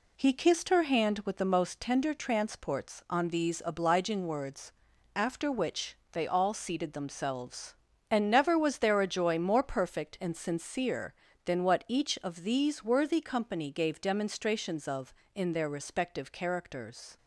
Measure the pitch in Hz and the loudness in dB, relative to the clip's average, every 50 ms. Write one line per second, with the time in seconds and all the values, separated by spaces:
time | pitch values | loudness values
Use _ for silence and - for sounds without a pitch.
0 | _ _ _ - - 269 262 - - 339 339 330 - - 370 349 330 285 269 233 | _ _ _ 2 2 2 2 6 6 4 4 4 4 4 4 4 4 4 4 4
1 | 220 214 208 208 - 202 185 - 196 190 185 180 180 - - _ - - 254 262 | 4 2 0 0 -2 -6 -2 0 2 4 4 4 4 2 -4 _ -2 2 2 2
2 | 269 311 294 - - - 240 214 214 220 - - - - 143 123 - - - - | 2 2 -2 -4 -2 -2 0 0 0 -2 -6 -10 -4 -4 -4 -4 -4 -8 -18 -20
3 | _ - 180 175 170 175 170 170 170 170 165 - - 170 156 175 165 165 170 185 | _ -4 -2 0 0 0 0 0 0 0 -2 -2 -6 -6 -4 0 2 4 4 4
4 | 185 214 214 196 180 165 156 147 139 135 135 - - - _ _ _ _ _ _ | 2 0 -4 -4 -4 -4 -4 -4 -6 -6 -10 -12 -18 -18 _ _ _ _ _ _
5 | _ _ _ 196 208 254 - - 302 294 269 220 170 143 - - - - - _ | _ _ _ -2 -2 -2 -2 -4 -4 -2 0 0 -2 -2 -2 -6 -10 -10 -12 _
6 | _ _ - 170 156 - - 180 185 202 214 - - - 170 156 170 156 151 147 | _ _ -4 -4 -2 0 2 2 2 2 0 -4 -6 -6 -4 -4 -4 -6 -6 -8
7 | 143 139 - - 151 139 131 127 123 123 - - - - - _ _ _ _ _ | -8 -8 -6 -4 -4 -4 -4 -4 -8 -10 -12 -14 -14 -16 -18 _ _ _ _ _
8 | _ _ 226 208 208 208 220 262 285 349 339 320 311 294 247 - 240 214 208 202 | _ _ 2 2 4 6 4 4 6 6 2 4 2 2 0 2 2 2 4 4
9 | 196 185 - 190 175 170 165 165 170 185 208 247 269 - - 233 180 170 - 165 | 2 0 0 0 2 2 2 2 2 2 2 2 2 0 -2 -2 -2 -2 -2 -6
10 | 151 - - - 190 170 160 - - - 170 170 - - - 262 262 240 156 113 | -6 -6 -10 -6 -6 -6 -6 -4 -4 -4 -4 -4 -4 -6 -6 -4 -2 -2 -2 -4
11 | 95 - - _ _ _ _ _ _ - 175 180 180 185 180 - - - 233 269 | -6 -10 -12 _ _ _ _ _ _ -2 0 2 4 2 2 2 2 -2 -2 -2
12 | 285 - - - - 190 165 170 165 208 240 269 285 302 294 - - 220 240 269 | 0 -2 -4 -4 -6 -8 -8 -6 -4 0 0 2 2 0 -2 -4 0 2 2 2
13 | 302 285 339 320 - - 269 240 220 _ 196 170 151 143 139 - 160 160 151 - | 4 2 0 -2 -2 -2 -4 -4 -2 _ -4 -4 -4 -6 -2 0 0 0 -2 -2
14 | - 196 190 208 208 208 - - - 220 214 220 - - 170 151 - 151 139 135 | -2 -2 0 0 -2 -4 -6 -4 -2 -2 -2 -2 -2 -4 -6 -4 -4 -4 -6 -6
15 | 131 - - _ _ _ _ 202 185 175 160 165 156 147 143 143 - - _ 190 | -6 -10 -18 _ _ _ _ -4 -2 0 0 0 -2 -2 -4 -6 -8 -6 _ -4
16 | 175 - _ - 135 - - - 185 175 180 175 - - - 135 113 110 123 - | -4 -2 _ -8 -8 -8 -8 -4 -2 -2 -2 -2 -4 -8 -10 -10 -10 -10 -14 -16
17 | - - - _ _ | -18 -18 -20 _ _